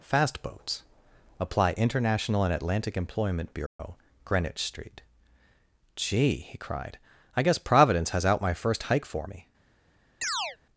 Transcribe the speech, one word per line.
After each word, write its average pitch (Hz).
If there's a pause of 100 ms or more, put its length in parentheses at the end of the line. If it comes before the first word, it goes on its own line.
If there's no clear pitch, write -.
Fast 139
boats. - (580)
Apply 92
International 110
and 90
Atlantic 95
Employment 90
Bureau, - (300)
Greenwich 90
Street. - (960)
"Gee!" 110
he -
cried, - (360)
"I 127
guess 170
Providence 120
has 90
out 98
my 90
first -
hike 139
for 78
me." - (1300)